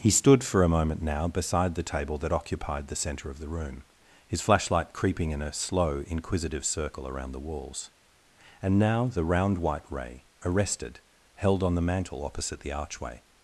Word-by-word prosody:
He 110 - +6
stood 135 +4 +9
for 100 -8 +4
a 85 -2 +5
moment 80 -1 +1
now 75 +2 -1
beside 85 0 +1
the 85 - -2
table 75 -2 -3
that - - -2
occupied 70 -1 -3
the - - -8
center - - -3
of 70 - -12
the 80 -1 -11
room, 75 -4 -7 0.4
his - - -2
flashlight - - +3
creeping 90 -3 0
in 75 -1 -4
a 75 -1 -6
slow, 75 -4 0
inquisitive 80 -1 -3
circle 65 - -2
around 65 0 -7
the 65 - -9
walls. 75 +2 -8 0.7
And 95 0 +3
now 115 +4 +4
the 85 -10 -1
round 90 +3 +3
white 75 -4 -1
ray, 65 -2 -9 0.2
arrested, 95 +2 -1 0.3
held 95 -1 +2
on 90 -2 +3
the 85 - +1
mantel 90 0 -2
opposite - - -5
the 70 - -7
archway. 70 -4 -8
80 Hz, 185 wpm, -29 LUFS, 70-90 Hz, 0.7 s, stood